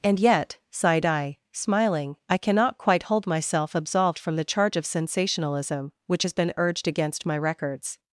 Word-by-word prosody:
"And 200 -1 +3
yet," 240 - +4
sighed 165 -2 +3
I, 145 -3 0
smiling, 200 -10 0
"I 180 - +3
cannot 215 +5 +2
quite 185 -3 +3
hold 215 -2 0
myself 160 -1 -1
absolved 170 +1 +1
from 165 -2 -4
the 160 - -1
charge 205 +5 +1
of 165 -2 -1
sensationalism 155 -5 -2 0.2
which 180 -2 +1
has 185 -2 +1
been 175 -1 0
urged 175 +1 0
against 155 -1 -2
my 155 -3 -1
records." 150 -3 -4
170 Hz, 170 wpm, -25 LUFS, 155-190 Hz, 0.2 s, yet